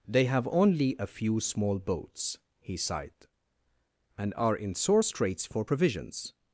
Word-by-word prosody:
"They 130 0 +5
have 130 0 +1
only 170 -6 +4
a 100 - -4
few 110 +1 -2
small 105 -2 0
boats," 95 - -4 0.2
he - - -9
sighed, - - -5 0.9
"and 100 -1 -4
are 115 -2 +2
in 100 -3 -6
sore 210 - +5
straits 95 - -1
for 110 -1 -3
provisions. 160 +8 -1
115 Hz, 145 wpm, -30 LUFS, 100-145 Hz, 0.9 s, They